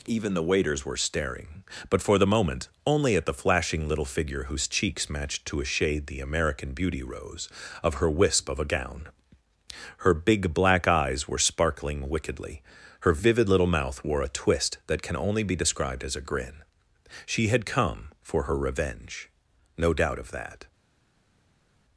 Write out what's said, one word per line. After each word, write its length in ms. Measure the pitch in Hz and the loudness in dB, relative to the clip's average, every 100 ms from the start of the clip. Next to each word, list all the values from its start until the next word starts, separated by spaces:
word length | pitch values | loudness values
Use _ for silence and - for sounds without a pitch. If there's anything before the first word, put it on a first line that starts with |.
| - | -2
Even 260 | 113 104 | -2 0
the 100 | 92 | 0
waiters 400 | 82 95 85 71 | 4 4 4 0
were 140 | 67 62 | -4 -4
staring, 640 | - 82 67 60 - 80 - - - | -2 -2 -4 -8 -12 -18 -16 -16 -2
but 100 | 95 | 0
for 160 | - 101 | 4 4
the 80 | |
moment 440 | 98 110 85 64 - _ - | 6 4 2 -2 -10 _ 0
only 280 | 151 139 | 2 4
at 120 | 92 78 | 2 0
the 80 | |
flashing 520 | 76 95 90 82 80 78 | -2 2 2 2 -2 0
little 180 | 76 | -2
figure 400 | 71 - 76 69 | -2 -2 -4 -4
whose 220 | 69 73 - | -6 -4 -2
cheeks 440 | - 98 85 - | 0 -2 -2 -6
matched 340 | 76 73 - | -6 -6 -6
to 160 | - - | -6 -4
a 40 | |
shade 420 | 67 - 82 76 71 | -2 0 0 0 -4
the 140 | 65 | -10
American 520 | 67 80 78 71 69 | -4 0 0 -2 -10
Beauty 300 | 65 92 67 | -4 -2 -2
rose 460 | 62 - - - - - - - | -8 -10 -12 -12 -14 -14 -16 -2
of 120 | 85 | -2
her 140 | - 85 | 2 0
wisp 400 | 76 98 - - | 4 4 4 0
of 100 | 69 | -4
a 60 | |
gown. 440 | 73 78 60 - 78 _ _ - _ _ _ - - - | -2 -2 -4 -12 -16 _ _ -20 _ _ _ -16 -16 0
Her 160 | 95 | 2
big 400 | 82 98 107 92 | 4 4 4 2
black 320 | 80 92 92 92 | 2 4 4 4
eyes 400 | 85 67 65 - | 2 2 -2 -4
were 100 | 64 | 0
sparkling 720 | - - 82 - 73 73 67 | 0 2 0 0 -6 -4 -4
wickedly, 540 | 78 - - 50 76 - - - - | -4 -4 -10 -10 -14 -18 -20 -20 0
her 120 | 95 | 2
vivid 340 | 78 113 113 104 | 4 4 6 6
little 180 | 95 90 | 6 6
mouth 380 | 80 65 - | 2 0 -4
wore 160 | 80 73 | -2 -2
a 80 | 67 | -2
twist 500 | - - 73 - - - | 0 2 2 0 -6 -4
that 160 | 80 | -4
can 140 | - 78 | -2 -2
only 260 | 92 107 | 0 0
be 140 | 101 87 | 0 0
described 480 | 82 - 71 65 | 0 0 -4 -4
as 120 | 69 - | -6 -8
a 40 | |
grin. 420 | 65 73 62 - - _ _ _ _ - | -4 -4 -6 -14 -20 _ _ _ _ -18
She 240 | - - 110 | -6 0 2
had 160 | 117 | 2
come 440 | - - 95 50 52 - | 2 0 0 -2 -12 -18
for 220 | - 78 | -2 -2
her 160 | 71 71 | 0 0
revenge. 720 | 67 67 73 53 85 - - _ _ _ _ - | 0 0 -4 -6 -14 -16 -16 _ _ _ _ 0
No 160 | 82 | 0
doubt 240 | 80 80 62 | 2 0 -2
of 120 | - | -8
that. 340 | 64 - - - _ _ _ _ _ _ _ _ _ _ _ _ | -10 -10 -14 -20 _ _ _ _ _ _ _ _ _ _ _ _